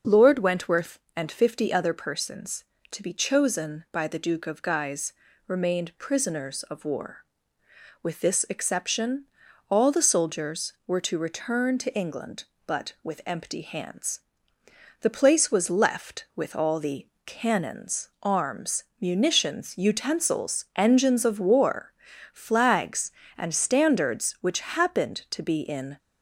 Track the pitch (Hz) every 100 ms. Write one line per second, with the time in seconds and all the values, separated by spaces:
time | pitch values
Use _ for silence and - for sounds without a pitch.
0 | - 208 254 269 190 180 - 170 170 -
1 | _ - 160 - 233 - 220 180 175 165
2 | - 143 - - 180 - _ _ _ -
3 | 196 - - 277 277 170 156 151 - 170
4 | 156 160 170 165 165 151 - 156 143 143
5 | - _ _ _ - 185 180 175 170 _
6 | - 277 - 156 135 135 - 151 156 135
7 | - - _ _ _ _ _ - - _
8 | 165 156 175 185 - 190 - 180 - -
9 | 226 269 277 _ - _ _ 202 262 311
10 | - 185 160 165 151 165 - _ - 180
11 | - 170 160 - - 240 254 254 - 208
12 | 170 147 - - - _ - 147 - -
13 | - 156 - 170 - 170 156 160 - -
14 | - - _ _ _ _ _ _ - _
15 | 214 - 277 311 - 202 170 180 220 -
16 | - - - - 156 165 156 160 151 139
17 | - _ - - 226 214 139 - - -
18 | - _ 202 190 139 113 - - - _
19 | 180 180 302 - 151 - - - 196 214
20 | 254 330 - - - - - - 214 254
21 | 269 247 233 214 185 254 175 - - _
22 | - - - - - 226 254 185 90 -
23 | - _ - - 165 156 - 262 311 -
24 | 139 110 - - 180 - - - 359 214
25 | 143 - - - 160 156 - 139 135 143
26 | _ _